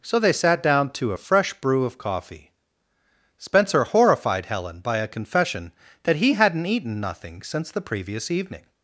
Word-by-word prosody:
So 235 - 0
they 200 -6 +4
sat 170 +1 +2
down 140 -3 +3
to 120 -7 -3
a - - -4
fresh 195 - +2
brew 130 -1 0
of 125 +1 -7
coffee, 90 -6 -8 0.9
Spencer 195 +1 +3
horrified 155 - +3
Helen 90 -5 -7
by 115 +1 -2
a 110 0 -3
confession 110 - -2 0.3
that 165 -2 +2
he 265 - +4
hadn't 185 -8 +3
eaten 190 - -3
nothing 95 -2 -9
since 155 0 -6
the 205 - -4
previous 105 - -7
evening. 185 +2 -5
130 Hz, 170 wpm, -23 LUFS, -, 0.9 s, they